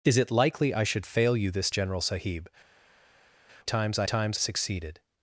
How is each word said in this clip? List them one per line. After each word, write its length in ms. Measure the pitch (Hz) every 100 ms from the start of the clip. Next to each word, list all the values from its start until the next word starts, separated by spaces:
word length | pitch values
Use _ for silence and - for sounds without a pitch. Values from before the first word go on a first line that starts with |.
"Is 140 | - 123
it 140 | 123
likely 420 | 117 147 - 143
I 100 | 110
should 220 | 110 107
fail 320 | - 117 117 120
you 140 | 98
this 180 | 95 92
General 300 | - 95 92
Sahib, 480 | - 95 101 85 85 _ _ _ _ _ _ _ _ _ _ -
times 340 | - 113 107 107
I 80 |
times 340 | 98 113 107 104
succeeded?" 640 | - 95 - 92 80 80 _ _